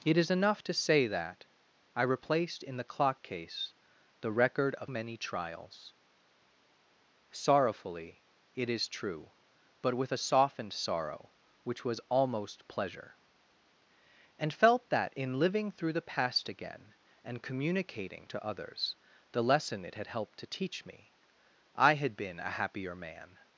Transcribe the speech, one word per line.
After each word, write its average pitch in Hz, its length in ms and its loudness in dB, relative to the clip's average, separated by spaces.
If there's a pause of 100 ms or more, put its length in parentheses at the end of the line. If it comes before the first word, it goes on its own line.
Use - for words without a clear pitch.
It 156 140 4
is 170 140 4
enough 202 320 2
to 175 100 -4
say 151 320 4
that 90 400 -4 (500)
I 120 60 0
replaced 156 640 0
in 131 140 -8
the 123 60 -6
clock - 380 2
case - 540 -8 (460)
the 113 100 -2
record 127 440 4
of - 160 -10
many 117 300 -6
trials, - 800 -8 (1400)
sorrowfully, 101 920 0 (320)
it 123 140 -4
is 117 180 -2
true, 85 440 -6 (500)
but 123 140 0
with 127 180 -2
a 123 40 -2
softened 120 560 2
sorrow 80 580 -4 (340)
which 120 180 -6
was 117 160 -2 (100)
almost 123 600 0
pleasure; - 480 -6 (1200)
and 151 140 0
felt 240 380 6
that 113 240 0
in 131 260 -2
living 202 320 0
through 160 200 -4
the 160 80 -2
past - 460 -2
again, 98 460 -12 (320)
and 120 180 -8
communicating 131 840 -4
to - 160 -8
others 85 500 -6 (380)
the 117 100 2
lesson 120 420 2
it 87 100 -10
had 107 120 -8
helped - 320 -6
to - 80 -12
teach - 380 -6
me, - 300 -20 (600)
I 143 200 6
had 139 200 -2
been 92 240 -8
a 85 120 -6
happier 95 440 -4
man. 85 440 -14 (180)